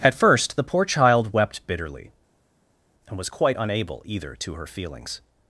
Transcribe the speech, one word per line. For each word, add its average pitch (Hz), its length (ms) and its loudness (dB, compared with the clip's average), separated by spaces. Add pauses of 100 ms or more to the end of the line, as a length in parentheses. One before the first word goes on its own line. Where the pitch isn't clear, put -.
At 131 120 4
first 170 400 4
the 143 80 0
poor 180 200 0
child 120 520 4
wept 107 320 0
bitterly, 80 460 -8 (960)
and 95 100 -8
was 90 100 -6
quite 139 300 0
unable 107 480 -4
either 82 320 -8
to 82 200 -8
her 78 100 -10
feelings. - 560 -12 (280)